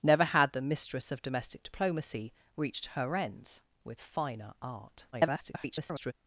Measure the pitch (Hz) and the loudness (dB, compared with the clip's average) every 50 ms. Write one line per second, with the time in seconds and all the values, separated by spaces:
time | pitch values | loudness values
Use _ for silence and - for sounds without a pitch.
0 | - 151 151 156 170 156 - 156 143 139 - 131 131 139 151 - - - - 131 | 10 8 8 8 8 6 6 6 6 6 4 -2 0 0 2 2 2 0 2 0
1 | - - 143 127 - 135 131 123 - - - - _ - - - 196 190 170 156 | 0 0 -2 -4 -4 -4 -2 -2 -4 -4 -10 -10 _ -14 -2 0 0 2 2 0
2 | 151 - - 110 110 113 _ _ _ _ _ - 151 127 - - - - - 160 | -2 -2 -4 -4 -4 -8 _ _ _ _ _ -2 -2 -2 -2 -4 -8 -6 -4 -4
3 | 127 127 165 196 180 110 95 95 - - - - _ _ _ _ _ 117 113 - | -2 -2 -2 -2 -2 -4 -6 -10 -10 -10 -10 -10 _ _ _ _ _ -12 -12 -12
4 | - - - 165 151 139 117 110 104 107 - _ - 127 123 101 101 - _ - | -14 -6 -4 -2 -2 -2 -4 -8 -10 -12 -12 _ -10 -10 -10 -10 -12 -14 _ -16
5 | - _ - 120 170 - - - - - - - - 131 - - - - 156 - | -14 _ 2 2 2 2 2 -4 -6 -8 -8 -8 -8 -4 -4 -4 -4 -4 -6 -4
6 | - 131 120 _ _ | -4 -4 -6 _ _